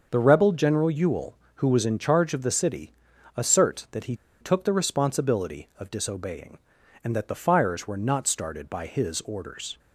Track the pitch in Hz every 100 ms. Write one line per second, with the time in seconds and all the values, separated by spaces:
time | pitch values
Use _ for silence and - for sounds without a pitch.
0 | _ 127 120 156 202 165 151 151 160 147
1 | 175 95 - _ _ _ 135 127 110 110
2 | - 160 165 139 127 - 170 73 78 _
3 | _ _ - - 120 - 143 - - 110
4 | - 120 _ _ - 185 196 196 170 -
5 | 139 143 135 110 87 73 - _ 98 107
6 | - 98 95 78 - - _ _ _ -
7 | 117 110 - 101 - 175 104 85 - 101
8 | 113 139 - - 82 76 73 92 82 -
9 | 95 80 - 104 78 - - - _